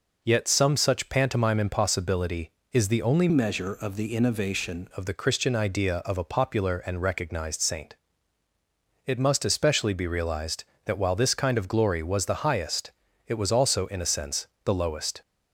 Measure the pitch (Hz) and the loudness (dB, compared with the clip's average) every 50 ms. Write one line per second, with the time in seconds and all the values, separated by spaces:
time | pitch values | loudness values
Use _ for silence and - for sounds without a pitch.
0 | _ _ _ _ _ 117 117 117 - - - - 139 143 151 - - - 127 - | _ _ _ _ _ 2 2 2 4 0 2 4 4 4 4 2 2 2 2 0
1 | - _ - 131 135 127 - 123 113 110 107 107 104 98 - - 107 - - - | -2 _ 0 2 2 2 2 2 2 4 2 2 0 0 2 0 0 2 0 -2
2 | 90 92 95 90 90 85 87 85 82 - _ _ _ _ - 127 107 98 117 113 | 0 0 0 0 0 -2 -2 -4 -6 -8 _ _ _ _ 2 2 2 4 2 2
3 | - 117 139 170 180 170 175 139 117 104 92 - 92 95 101 - 110 104 98 104 | 2 2 4 4 4 6 4 4 4 2 0 -2 -4 -4 -4 -4 -6 -6 -4 -4
4 | 107 104 117 110 120 123 113 107 101 98 95 - - - 90 85 92 - - - | -4 -2 2 2 2 2 2 0 -2 -2 -2 -2 -4 -4 -6 -8 -10 -10 -10 -8
5 | 95 98 95 - - 135 123 - - 135 123 110 107 101 92 104 98 92 87 87 | -6 -6 -6 -2 0 0 0 2 0 0 0 0 0 0 0 0 0 0 0 -2
6 | - - 98 92 87 _ - 127 131 - - 110 95 92 90 87 - 92 90 87 | -4 -4 -4 -4 -4 _ 0 -2 0 0 0 0 0 0 -2 -2 -4 -6 -4 -2
7 | 90 95 92 - 90 80 90 82 80 80 80 - - - - 78 73 _ - _ | -2 -2 -2 -2 -6 -6 -6 -6 -6 -6 -4 -2 -2 -4 -4 -6 -10 _ -20 _
8 | _ _ _ _ _ _ _ _ _ _ _ _ _ _ _ _ _ _ _ _ | _ _ _ _ _ _ _ _ _ _ _ _ _ _ _ _ _ _ _ _
9 | _ - 131 120 131 139 139 - - 104 - - - 151 147 - - 107 98 85 | _ -4 -2 0 2 2 2 2 0 -2 0 2 2 2 2 2 0 0 0 0
10 | 90 85 85 85 85 82 80 78 80 80 - - - _ _ _ _ - 101 98 | -2 -2 -2 -2 -2 -2 -2 -4 -4 -6 -8 -10 -10 _ _ _ _ -4 -2 0
11 | 98 90 92 98 127 127 - - - 131 127 117 95 95 - 110 113 101 87 82 | 0 0 2 2 0 0 0 0 0 0 0 0 -2 0 2 2 2 2 2 0
12 | 80 85 95 101 90 - 98 - - 151 139 98 80 71 - - - - _ _ | -2 -2 -2 -2 0 -2 -4 0 0 0 0 0 -2 -4 -6 -6 -6 -10 _ _
13 | _ _ _ _ _ - 120 110 101 92 110 123 139 127 - 101 92 - 101 92 | _ _ _ _ _ -6 -4 -2 0 2 4 4 4 2 2 0 -2 -4 -4 -4
14 | 85 - - 85 73 73 - - - _ _ _ _ 113 101 90 87 82 78 78 | -2 -2 -2 -4 -4 -6 -6 -8 -8 _ _ _ _ -2 0 0 0 -2 -2 -4
15 | - - - - _ _ _ _ _ _ | -8 -8 -8 -10 _ _ _ _ _ _